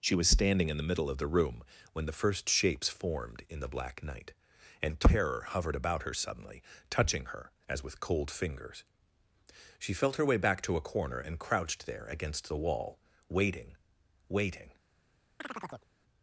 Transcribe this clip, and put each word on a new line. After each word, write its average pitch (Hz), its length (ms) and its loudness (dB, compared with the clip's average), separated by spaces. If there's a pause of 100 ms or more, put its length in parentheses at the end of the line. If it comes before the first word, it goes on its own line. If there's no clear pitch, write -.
She - 140 4
was 85 120 4
standing 98 420 6
in 76 80 -2
the 76 60 -2
middle 80 280 0
of 69 80 -4
the 73 80 -2
room 73 360 2 (300)
when 80 140 -2
the 76 120 -8
first 101 300 0
shapes - 400 2
formed 62 600 -4
in 82 100 -8
the 65 80 -4
black 64 340 -6
night, 71 320 -10 (480)
and 78 180 -2
terror 73 440 6
hovered 82 320 -2
about 82 280 -2
her - 100 -6
suddenly, - 500 -8 (260)
touching - 360 0
her - 260 -10 (180)
as 64 140 -4
with 65 160 -10
cold 76 320 0
fingers. - 520 -6 (920)
She - 160 -4
felt 135 220 2
her 156 100 2
way 135 120 6
back 98 260 2
to 90 140 2
a 76 100 -2
corner 67 340 -2
and 78 200 -6
crouched - 460 -2
there 55 220 -8
against 76 400 -6
the 78 100 -2
wall, 78 440 -2 (280)
waiting, 90 480 0 (520)
waiting. 98 420 -2 (1500)